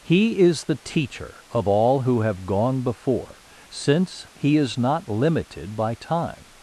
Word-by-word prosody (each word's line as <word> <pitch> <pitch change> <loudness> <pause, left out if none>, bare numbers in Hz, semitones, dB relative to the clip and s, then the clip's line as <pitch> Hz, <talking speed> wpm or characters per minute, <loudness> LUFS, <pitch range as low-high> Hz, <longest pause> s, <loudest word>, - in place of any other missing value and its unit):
He 200 +5 +3
is 175 -7 +5
the 160 - -1
Teacher 150 - -6
of 115 -3 -1
all 115 +7 +4
who 125 -2 +2
have 105 -4 -2
gone 115 +8 0
before, 125 -5 -4 0.3
since 165 +6 0
he 150 0 +2
is 135 -7 0
not 135 +3 0
limited 110 -3 -2
by 110 +1 -2
Time. 165 +7 -5
130 Hz, 155 wpm, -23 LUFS, 110-160 Hz, 0.3 s, is